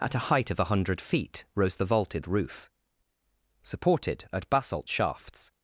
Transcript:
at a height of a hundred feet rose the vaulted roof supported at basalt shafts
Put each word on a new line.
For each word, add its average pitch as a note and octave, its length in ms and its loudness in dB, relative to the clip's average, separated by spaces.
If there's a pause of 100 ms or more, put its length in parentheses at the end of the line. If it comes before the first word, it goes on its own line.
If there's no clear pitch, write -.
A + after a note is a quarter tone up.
at A#2+ 120 -2
a B2 40 0
height C3+ 300 2
of F2 100 0
a G2 40 4
hundred F#2+ 360 2
feet - 540 -4
rose F#2+ 220 2
the G2 100 0
vaulted F#2+ 420 0
roof F2+ 440 -2 (880)
supported - 720 0
at F#2+ 160 -6
basalt C3 400 0
shafts - 640 -4 (120)